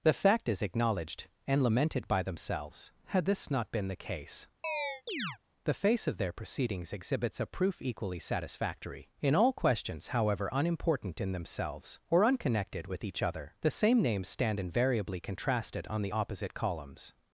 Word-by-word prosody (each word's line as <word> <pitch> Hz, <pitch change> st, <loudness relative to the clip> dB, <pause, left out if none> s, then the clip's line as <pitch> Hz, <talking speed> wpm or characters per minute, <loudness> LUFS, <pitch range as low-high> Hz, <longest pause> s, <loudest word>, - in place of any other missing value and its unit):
The 155 Hz, -, +7 dB
fact 200 Hz, -, +4 dB
is 105 Hz, -2 st, 0 dB
acknowledged 100 Hz, -5 st, -1 dB, 0.2 s
and 135 Hz, +1 st, +3 dB
lamented 130 Hz, +3 st, +2 dB
by 95 Hz, -, +2 dB
themselves. 90 Hz, -4 st, -4 dB
Had 185 Hz, -2 st, +1 dB
this 195 Hz, -5 st, +2 dB
not 130 Hz, -5 st, 0 dB
been 105 Hz, -4 st, -1 dB
the 95 Hz, -, -4 dB
case, -, -, -5 dB, 1.2 s
the -, -, +2 dB
face 220 Hz, +3 st, +3 dB
of -, -, -4 dB
their 90 Hz, -4 st, -1 dB
proceedings 105 Hz, -, -2 dB
exhibits -, -, -2 dB
a -, -, 0 dB
proof 190 Hz, 0 st, -1 dB
equally 105 Hz, -8 st, -4 dB
satisfactory. -, -, -3 dB
In 140 Hz, +1 st, +4 dB
all 240 Hz, +8 st, +6 dB
questions, 100 Hz, -, 0 dB
however 105 Hz, -4 st, +1 dB
unimportant 140 Hz, -, 0 dB
in 95 Hz, 0 st, -1 dB
themselves, 85 Hz, -3 st, -3 dB
or 175 Hz, +4 st, +7 dB
unconnected 135 Hz, -, +1 dB
with -, -, -7 dB
each -, -, -2 dB
other, 70 Hz, -, -4 dB
the 155 Hz, -, +3 dB
same 220 Hz, 0 st, +6 dB
names 100 Hz, -, +1 dB
stand 110 Hz, -5 st, +2 dB
invariably 100 Hz, 0 st, +1 dB
contrasted 115 Hz, +6 st, -2 dB
on 110 Hz, -1 st, -2 dB
the 100 Hz, 0 st, -3 dB
opposite 105 Hz, -2 st, -2 dB
columns. 80 Hz, -11 st, -4 dB
110 Hz, 160 wpm, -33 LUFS, 95-150 Hz, 1.2 s, The